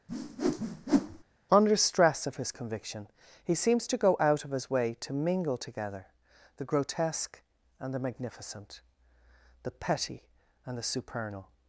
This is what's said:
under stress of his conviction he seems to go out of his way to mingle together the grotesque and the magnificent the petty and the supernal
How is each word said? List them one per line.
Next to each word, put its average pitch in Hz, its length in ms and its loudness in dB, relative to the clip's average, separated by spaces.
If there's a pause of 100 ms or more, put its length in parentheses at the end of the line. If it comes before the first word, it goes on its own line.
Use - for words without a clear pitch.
(1500)
under 208 240 6
stress - 520 4
of 131 80 -6
his - 160 -6
conviction 107 560 -8 (360)
he 170 120 2
seems 233 320 2
to 247 100 -2
go 190 220 6
out 151 240 4
of 143 80 -6
his 131 180 -2
way 120 300 2
to - 120 -8
mingle 156 460 0
together 101 480 -8 (520)
the 139 60 -6
grotesque - 800 -2 (380)
and 131 120 -6
the 131 60 -4
magnificent 117 840 -8 (840)
the 127 80 -6
petty - 560 -4 (360)
and 123 140 -8
the 117 60 -6
supernal 107 680 -6 (180)